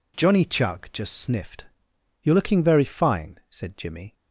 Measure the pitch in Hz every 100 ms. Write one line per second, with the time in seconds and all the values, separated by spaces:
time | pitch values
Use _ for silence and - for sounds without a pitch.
0 | _ - 175 202 170 - 107 82 - -
1 | 104 - - 117 87 - - _ _ _
2 | _ _ 151 175 - 196 165 156 139 -
3 | 160 92 78 80 _ - 87 - 85 82
4 | 101 _ _